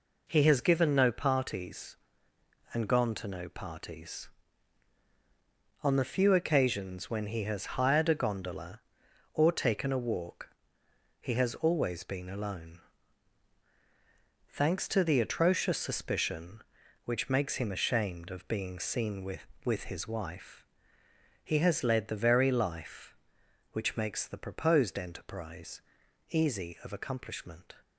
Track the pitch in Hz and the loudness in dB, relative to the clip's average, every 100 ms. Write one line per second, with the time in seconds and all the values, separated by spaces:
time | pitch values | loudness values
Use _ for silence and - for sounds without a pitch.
0 | _ _ _ 160 147 131 - 165 160 139 | _ _ _ 4 6 6 4 4 4 6
1 | 127 - 139 131 - 98 90 - - - | 4 4 0 2 0 -6 -6 -10 -16 -18
2 | _ _ _ _ _ _ _ 120 104 123 | _ _ _ _ _ _ _ -4 2 2
3 | 120 107 104 92 87 - 92 80 - 80 | 2 -2 -6 -6 -8 -8 -8 -8 -10 -12
4 | 85 - - _ _ _ _ _ _ _ | -12 -12 -14 _ _ _ _ _ _ _
5 | _ _ _ _ _ _ _ _ 147 135 | _ _ _ _ _ _ _ _ 2 2
6 | 131 - 202 185 - 147 131 104 95 92 | 0 4 6 4 4 4 4 0 -4 -8
7 | - 110 104 113 104 101 - - 131 151 | -4 -4 -2 -4 -2 -4 -4 0 4 4
8 | 160 151 117 98 90 87 85 113 _ _ | 2 2 0 -2 -4 -6 -10 -14 _ _
9 | _ _ _ - 160 170 131 107 135 135 | _ _ _ 4 4 4 0 0 -2 -2
10 | 120 98 85 _ - _ _ _ _ _ | 0 -2 -4 _ -18 _ _ _ _ _
11 | _ _ - 120 123 - 160 175 98 87 | _ _ -4 0 0 2 2 4 0 -2
12 | - 95 90 98 104 90 82 85 _ _ | -6 -6 -6 -4 -4 -4 -10 -16 _ _
13 | _ _ _ _ _ _ _ _ _ _ | _ _ _ _ _ _ _ _ _ _
14 | _ _ _ _ _ - 147 180 - 196 | _ _ _ _ _ 0 0 0 0 2
15 | 165 135 107 - 165 185 - - - - | 4 4 2 2 4 4 0 -2 -4 -6
16 | - 101 - 82 87 107 - _ - _ | -2 -2 -2 -4 -10 -16 -20 _ -20 _
17 | - 117 - 135 139 - 113 92 - 120 | -6 -4 0 0 0 -2 -2 -2 0 0
18 | 101 85 87 92 - 107 92 90 - 127 | 0 -4 -8 -10 -4 -4 -4 -6 -4 -2
19 | 110 98 92 92 - - 127 110 - 98 | -2 -4 -6 -8 -12 -6 -2 -2 -2 -8
20 | - 113 85 87 - - _ _ _ _ | -6 -4 -4 -8 -16 -20 _ _ _ _
21 | _ _ _ _ - 151 175 151 120 113 | _ _ _ _ -2 2 4 2 4 2
22 | 101 107 117 123 135 127 98 82 - - | 2 2 4 6 4 2 0 -2 -10 -16
23 | - _ _ _ _ _ _ 113 110 - | -20 _ _ _ _ _ _ -4 -4 -2
24 | 110 - - - - - 156 165 113 - | -4 -4 -10 -8 -10 -2 4 4 4 -2
25 | 90 85 - 98 80 85 85 - _ _ | -8 -10 -10 -10 -8 -12 -14 -16 _ _
26 | _ _ _ 160 160 104 85 87 95 101 | _ _ _ 0 2 0 -6 -8 -10 -8
27 | - 127 - - - 82 _ - _ | -6 -6 -6 -10 -10 -14 _ -20 _